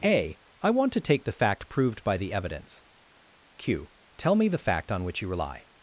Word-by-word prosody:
A. 205 Hz, 0 st, +4 dB, 0.2 s
I 200 Hz, -, +4 dB
want 260 Hz, +3 st, +4 dB
to 230 Hz, -, +2 dB
take 145 Hz, -3 st, +3 dB
the 115 Hz, -, -1 dB
fact 100 Hz, -3 st, +1 dB
proved 130 Hz, -5 st, +1 dB
by 100 Hz, -2 st, +2 dB
the 95 Hz, +1 st, -5 dB
evidence. 90 Hz, -7 st, -5 dB, 0.7 s
Q. -, -, -2 dB, 0.3 s
Tell 195 Hz, -, +4 dB
me 220 Hz, +1 st, +6 dB
the 175 Hz, -, +1 dB
fact 130 Hz, -, -1 dB
on 95 Hz, -3 st, -1 dB
which 90 Hz, +1 st, -3 dB
you 100 Hz, -, -5 dB
rely. 90 Hz, -1 st, -5 dB
115 Hz, 205 wpm, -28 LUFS, -, 0.7 s, me